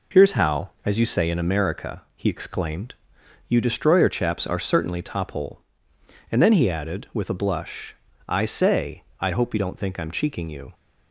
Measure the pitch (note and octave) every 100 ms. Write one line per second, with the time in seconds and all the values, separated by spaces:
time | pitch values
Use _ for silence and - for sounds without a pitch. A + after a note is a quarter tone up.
0 | _ F#3 G3 G#2+ D#2+ C#2+ F#2+ _ G2+ G#2
1 | A#2 - E2 E2+ E2+ G2 F#2+ D#2 - -
2 | _ _ G#2+ - - - E2 D#2+ A#2+ -
3 | _ _ _ - _ A#2+ A2+ - D3+ F3+
4 | B2+ - E2+ F2 - F2 - - - F2
5 | - G2 F#2+ - D2 - _ _ _ _
6 | _ - _ A#2 F#3 G#3 G#2+ D#2+ D2+ F#2
7 | - A2+ F#2+ F#2 G2+ E2 E2 - - -
8 | _ _ - F#2 A2 - F#3 D3 D2 D2+
9 | _ _ F#2+ F#2 A#2+ - F#2 - F#2+ F#2
10 | E2 - D3+ - E2 D2 C2+ - _ _
11 | _